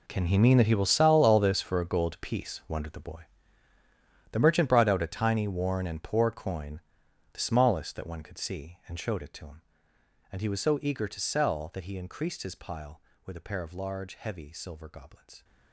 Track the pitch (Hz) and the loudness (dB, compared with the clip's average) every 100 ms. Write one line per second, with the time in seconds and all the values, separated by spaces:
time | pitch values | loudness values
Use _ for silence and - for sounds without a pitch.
0 | - 98 87 98 120 127 107 107 95 - | -6 -2 2 6 8 8 6 2 2 4
1 | 160 156 123 110 98 95 - 90 85 90 | 6 8 8 6 4 0 -2 -2 0 0
2 | 85 - - 104 - - - 78 76 - | 0 -4 -6 -6 -6 -16 -6 -6 -4 -8
3 | - 78 - _ _ _ _ _ _ _ | -12 -14 -16 _ _ _ _ _ _ _
4 | _ _ _ 113 151 170 147 123 107 95 | _ _ _ 4 4 4 4 6 6 4
5 | 85 - 113 113 104 90 92 92 92 80 | 0 0 2 2 0 -2 -2 0 -2 -6
6 | - 110 117 - 104 82 73 76 _ _ | -2 0 0 0 -6 -6 -6 -12 _ _
7 | _ _ _ - - 117 127 87 - - | _ _ _ -10 0 4 4 2 -4 -10
8 | - 82 76 - - 90 76 85 - 85 | -10 -10 -12 -12 -8 -8 -10 -18 -12 -8
9 | - 101 76 - 76 76 _ _ _ _ | -4 -4 -6 -14 -16 -18 _ _ _ _
10 | _ _ _ 92 104 98 151 147 143 139 | _ _ _ -6 -4 -2 0 0 -2 -4
11 | 104 - - 151 139 76 78 98 87 95 | -6 -6 -4 0 0 0 -6 -10 -8 -8
12 | 90 - 170 - 95 - - 80 73 78 | -10 -6 -8 -6 -12 -12 -10 -10 -10 -16
13 | _ _ - 85 - 98 82 90 95 95 | _ _ -14 -14 -8 -8 -8 -8 -6 -6
14 | 95 - 110 90 73 - 92 78 80 76 | -10 -10 -10 -10 -14 -14 -14 -12 -14 -16
15 | 76 - _ - _ _ _ | -20 -20 _ -20 _ _ _